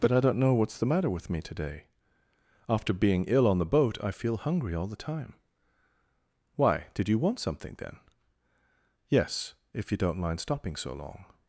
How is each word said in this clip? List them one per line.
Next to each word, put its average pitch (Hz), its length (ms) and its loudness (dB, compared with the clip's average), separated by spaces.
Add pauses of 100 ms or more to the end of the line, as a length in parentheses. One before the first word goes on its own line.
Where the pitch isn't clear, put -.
"But 120 100 4
I 123 80 6
don't 123 200 4
know 131 160 6
what's 110 240 2
the 117 80 0
matter 156 240 0
with 87 180 -6
me 82 120 -2
today; 76 440 -8 (840)
after 117 240 0
being 92 320 2
ill 127 200 4
on 95 140 4
the 85 60 2
boat, 123 360 2
I 104 100 -2
feel 117 260 -4
hungry 143 360 -2
all 85 140 -4
the 104 80 -10
time." 151 400 -10 (1200)
"Why, 92 380 2
did 98 160 0
you 110 100 4
want 190 180 0
something, - 400 -6
then?" 50 220 -12 (1080)
"Yes, - 460 0 (180)
if - 180 -6
you 101 60 0
don't 90 200 0
mind 85 220 -2
stopping 104 380 -6
so 64 160 -8
long." 71 320 -12 (240)